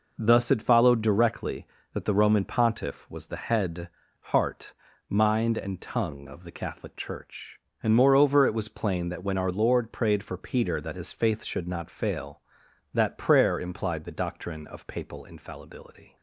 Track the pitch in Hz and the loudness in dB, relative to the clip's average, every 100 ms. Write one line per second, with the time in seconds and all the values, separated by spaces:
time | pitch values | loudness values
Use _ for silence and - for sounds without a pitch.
0 | _ - 110 117 - 123 - 117 123 120 | _ -2 4 4 4 0 4 6 6 4
1 | 110 101 117 - 76 69 - _ _ 104 | 2 4 2 0 -6 -6 -10 _ _ -4
2 | - 98 107 107 95 - 117 107 71 - | 0 4 4 4 0 2 2 2 -6 -8
3 | - 80 - 87 - 113 92 85 85 _ | -12 -12 -10 -10 -2 0 0 -4 -10 _
4 | _ _ - 135 76 - - _ _ _ | _ _ 0 0 0 -4 -18 _ _ _
5 | _ 101 107 110 117 110 95 92 - 123 | _ 2 2 2 0 -2 -4 -8 -6 -4
6 | 85 69 69 73 87 - 87 - - - | -4 -6 -14 -14 -14 -8 -8 -8 -16 -12
7 | - 90 - - - - _ _ 113 113 | -10 -10 -12 -18 -18 -20 _ _ 2 4
8 | 135 135 143 143 131 110 101 - 107 92 | 6 6 6 4 4 0 -6 -4 -2 0
9 | 87 85 98 98 92 92 113 123 117 - | -2 -4 -2 0 0 0 2 2 -2 -2
10 | 110 104 - 92 - 127 98 80 78 87 | 0 0 -2 -10 -2 -2 0 -2 -6 -8
11 | 85 - 113 107 - 98 87 87 82 - | -10 0 0 0 -4 -6 -4 -6 -6 -4
12 | 110 80 71 71 _ _ _ _ _ 113 | -2 -2 -6 -14 _ _ _ _ _ 0
13 | 107 - - 143 107 82 87 87 92 80 | 0 -2 2 4 4 2 -4 -4 -2 -2
14 | 82 80 87 - - 78 76 - - 87 | -6 -4 -6 -4 -10 -8 -10 -12 -8 -8
15 | 78 71 - 80 - 73 76 76 - - | -8 -12 -12 -14 -12 -14 -12 -16 -16 -20
16 | 69 _ | -20 _